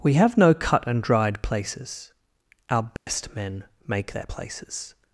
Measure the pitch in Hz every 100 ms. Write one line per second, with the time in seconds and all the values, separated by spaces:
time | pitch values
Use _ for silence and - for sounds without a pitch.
0 | 147 143 233 226 175 160 - - - 120
1 | 110 113 107 101 - 107 98 - 123 -
2 | - _ _ _ _ _ - 120 113 -
3 | - - - - 98 98 - _ - 101
4 | 98 - - - 120 - - - - _
5 | _